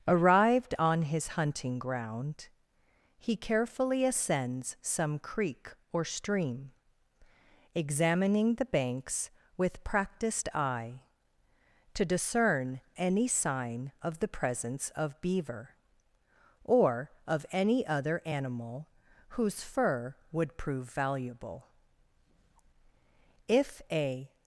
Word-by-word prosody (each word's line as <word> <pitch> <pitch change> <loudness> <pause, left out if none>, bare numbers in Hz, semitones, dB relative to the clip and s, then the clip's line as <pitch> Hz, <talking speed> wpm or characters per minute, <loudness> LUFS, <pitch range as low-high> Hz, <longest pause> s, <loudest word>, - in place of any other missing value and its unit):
Arrived 195 +8 +7
on 160 +1 +4
his 155 0 -2
hunting 145 -6 -2
ground 125 +3 -6 0.7
he 230 - -1
carefully 240 +5 +1
ascends 130 - +1
some 150 -3 0
creek 175 - -4 0.2
or 170 -1 +1
stream, 145 - -3 1.0
examining 170 +8 +3
the 270 - -1
banks 130 - -1 0.3
with 185 -1 -1
practiced 205 +2 -1
eye 125 -3 -2 0.9
to - - +1
discern 175 - +2 0.2
any 185 +7 +2
sign 130 - 0
of 170 -1 -5
the 220 - 0
presence 125 -3 -3
of 155 -1 -4
beaver 180 -3 -3 0.9
or 145 - +4 0.2
of 160 -2 -1
any 215 +7 +3
other 155 +3 0
animal 130 -3 -5 0.4
whose 215 -6 -1
fur 140 - 0 0.2
would 165 -3 -2
prove 130 -4 -5
valuable. 130 -2 -4 1.8
If 270 +4 +3
a 135 -3 -2
155 Hz, 95 wpm, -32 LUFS, 130-200 Hz, 1.8 s, Arrived